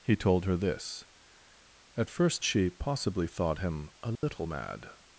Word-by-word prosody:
He 110 Hz, -, +5 dB
told 95 Hz, -3 st, +4 dB
her 90 Hz, -2 st, +3 dB
this. -, -, -2 dB, 0.9 s
At 115 Hz, -, +1 dB
first 175 Hz, -3 st, +3 dB
she 95 Hz, -5 st, +4 dB
possibly 95 Hz, -3 st, -1 dB
thought 80 Hz, -2 st, -1 dB
him 80 Hz, -5 st, -4 dB
a 115 Hz, -, -3 dB
little 120 Hz, -, -3 dB
mad. 80 Hz, -5 st, -7 dB
95 Hz, 150 wpm, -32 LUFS, 85-115 Hz, 0.9 s, He